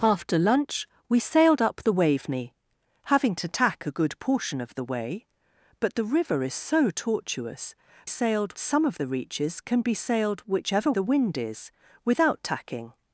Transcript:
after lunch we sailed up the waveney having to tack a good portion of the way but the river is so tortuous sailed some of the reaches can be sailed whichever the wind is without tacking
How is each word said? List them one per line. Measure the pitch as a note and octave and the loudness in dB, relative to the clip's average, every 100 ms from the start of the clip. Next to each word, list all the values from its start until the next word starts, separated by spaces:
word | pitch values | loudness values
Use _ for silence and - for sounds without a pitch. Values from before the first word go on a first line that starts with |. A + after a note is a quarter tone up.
after | A3 G3 - D#3+ | 4 2 0 2
lunch | F#3 C4 C#4+ - - _ _ | 4 2 0 -6 -10 _ _
we | A#3+ | 0
sailed | - D#4 D#4+ D4+ | 2 4 6 6
up | A3+ - | 2 0
the | A#3 | 0
waveney | F#3 D#3+ C#3 - C3 A#2+ _ _ _ _ _ | 4 4 2 0 -6 -6 _ _ _ _ _
having | - C#4 A#3 | 0 2 2
to | F3 F#3 | -2 -6
tack | - B3 - | 0 0 0
a | D3+ | -8
good | C#3 D#3 - | -2 -2 -2
portion | - C4+ - C#3 | -2 -2 -2 -4
of | A#2+ | -6
the | - | -8
way | B2 B2 A#2 F#3+ _ _ _ _ _ _ | -6 -4 -4 -8 _ _ _ _ _ _
but | A3+ | -2
the | - | -2
river | G#3+ D4+ E4 D3 | 0 0 0 0
is | C3 | -2
so | - - D#4+ B3+ | -4 0 2 2
tortuous | - - A3 - - A#2 - - - _ - - | 0 -2 -2 -4 -8 -8 -10 -14 -16 _ -20 -14
sailed | - A#3 G#3+ G#3 - | -4 0 0 -4 -6
some | - D4 D#4 | -2 2 2
of | E3+ | 0
the | C3 | -4
reaches | C3 - - D3 - | -4 -4 -4 -4 -4
can | - A#3+ | -2 0
be | A#3+ G#3+ | 0 -2
sailed | - A#3 G#3+ G3+ | -2 0 0 -4
whichever | - F#3+ - G3 D4+ | -2 -2 0 0 2
the | G3+ | 0
wind | G3 C#4+ A#3 C#3+ | 2 2 2 0
is | A2+ A2 - _ _ - | -6 -8 -16 _ _ -6
without | - A#3+ D#4+ - | 0 2 2 0
tacking | - D#3+ - A#2+ A#2 _ _ | -6 -6 -6 -8 -8 _ _